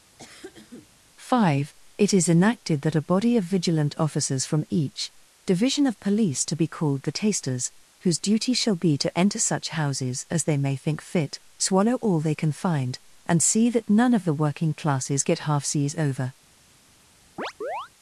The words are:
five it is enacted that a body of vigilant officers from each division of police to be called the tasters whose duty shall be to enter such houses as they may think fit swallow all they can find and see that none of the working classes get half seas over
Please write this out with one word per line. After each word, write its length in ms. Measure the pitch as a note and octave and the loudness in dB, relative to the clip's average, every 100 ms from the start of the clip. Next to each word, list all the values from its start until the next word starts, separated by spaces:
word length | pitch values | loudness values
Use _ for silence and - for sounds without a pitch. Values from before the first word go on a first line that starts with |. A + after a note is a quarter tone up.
| _ _ - - F#4+ - G#2+ A#3+ - _ _ - | _ _ -20 -20 -20 -20 -20 -20 -20 _ _ -20
five 580 | - B3 F#3 C#3 D3 - - - | -2 2 4 2 -2 -10 -20 0
it 140 | G3+ | 4
is 160 | G3 E3+ | 4 6
enacted 540 | E3 G3 A#3 - D3+ | 6 4 2 -2 0
that 140 | D#3 D#3 | 0 0
a 60 | |
body 360 | C#3+ F#3 A#3 A#3+ | 0 0 2 0
of 60 | |
vigilant 500 | E3+ F#3+ E3+ D#3+ D3 - | 0 -2 0 0 0 0
officers 480 | D#3 D3+ - C3+ - | -2 -2 -2 -4 0
from 200 | D#3 - | -2 0
each 440 | G3 C3 - - - _ _ - | -2 -2 -6 -12 -12 _ _ -2
division 400 | F3+ B3+ D4 C#4 | 2 2 2 0
of 140 | G3+ | 0
police 440 | G3+ G3+ G#3 B2+ - | -2 2 2 0 -4
to 100 | D#3 | -2
be 120 | D#3+ | -2
called 360 | - D#3 C#3 | 0 -2 0
the 80 | D3+ | -4
tasters 640 | - G#3+ F#3+ - B2+ - - _ _ | -2 -2 -2 -4 -4 -6 -10 _ _
whose 180 | F#3 D#3+ | -2 0
duty 340 | F#3+ A3 - | 0 0 0
shall 240 | A#3+ - F3+ | 0 0 0
be 200 | F3+ C#3+ | 0 0
to 200 | D#3 - | 0 2
enter 220 | G3 - | 0 2
such 300 | - D3+ - | -2 -2 -4
houses 560 | D#3+ C#3+ C#3 B2+ B2+ - | -4 -2 -2 -4 -6 -4
as 160 | E3+ | -2
they 120 | - C#3+ | 0 0
may 180 | C#3 | 0
think 260 | C3+ - D3+ | -2 -4 -6
fit 380 | - F#3 C#3 - - - | -2 -2 -2 -6 -18 -8
swallow 380 | - F#3+ G#3+ | 0 2 2
all 240 | B3+ A3+ E3 | 0 0 0
they 160 | D#3 | 0
can 180 | D3+ D#3 | 0 -2
find 460 | C#3+ F#3+ D3+ B2+ B2+ - - | -2 -2 0 -2 -6 -16 -14
and 180 | - E3+ | 0 2
see 260 | - A3 A#3 | 2 2 2
that 200 | A#3 - | 0 2
none 240 | G#3 B3+ | 2 4
of 120 | A#3+ | 2
the 80 | E3+ | 0
working 400 | D3 D3+ - D#3+ | 0 -2 0 -2
classes 500 | C#3+ D#3 C3+ - C#3 | 0 -2 -2 -2 -2
get 160 | - E3 | 0 -2
half 260 | D3+ D3 | 0 -2
seas 300 | - D3+ C#3+ D#3+ | 0 -2 -2 -2
over 360 | D3 C3 B2+ - _ _ _ _ _ _ _ _ _ - D#5 - A#4+ G#5 - _ | -2 -2 -8 -10 _ _ _ _ _ _ _ _ _ -12 -12 -10 -10 -8 -12 _